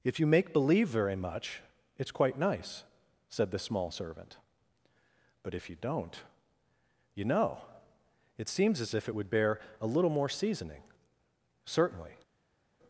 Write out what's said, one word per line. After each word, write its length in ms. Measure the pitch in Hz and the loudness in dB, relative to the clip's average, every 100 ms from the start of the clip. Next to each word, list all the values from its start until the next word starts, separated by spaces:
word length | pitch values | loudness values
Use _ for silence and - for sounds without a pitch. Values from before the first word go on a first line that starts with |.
'If 160 | 127 - | -2 2
you 60 | |
make 280 | 151 160 - | 6 6 6
believe 340 | 151 135 190 214 | 2 6 4 4
very 280 | 113 98 | 2 2
much, 460 | 95 90 95 - - - _ _ - | 0 -4 -6 -8 -12 -18 _ _ -8
it's 140 | 135 | -6
quite 260 | - 135 131 | 2 0 2
nice,' 460 | 185 107 - - - _ _ _ _ | 0 -2 -6 -16 -18 _ _ _ _
said 220 | - 101 | -2 -2
the 80 | 95 | -2
small 320 | - 104 87 | -2 -2 -4
servant, 480 | - 85 82 87 - _ _ _ _ _ _ _ _ _ _ | -6 -10 -12 -18 -20 _ _ _ _ _ _ _ _ _ _
'but 100 | 98 | -8
if 160 | 90 - | -8 -10
you 60 | |
don't, 480 | 82 117 156 87 - - _ _ _ _ _ _ _ _ | -8 -4 -4 -6 -12 -20 _ _ _ _ _ _ _ _
you 100 | - | -6
know, 360 | 101 180 110 - - - _ _ _ _ _ - | 0 2 0 -2 -16 -20 _ _ _ _ _ -10
it 100 | 110 | -6
seems 320 | - 208 165 | 2 2 2
as 140 | 110 | 0
if 160 | 110 - | -2 -2
it 60 | |
would 180 | 107 98 | -6 0
bear 320 | 110 107 107 - - | 2 4 2 -6 -6
a 60 | 113 | 0
little 240 | 139 180 | 2 2
more 180 | 151 139 | 2 -2
seasoning, 540 | - 208 175 82 71 - _ _ _ _ _ _ _ | -2 -4 -4 -8 -12 -20 _ _ _ _ _ _ _
certainly. 520 | - - 175 95 80 - - _ _ _ _ _ | -2 2 2 0 -16 -18 -20 _ _ _ _ _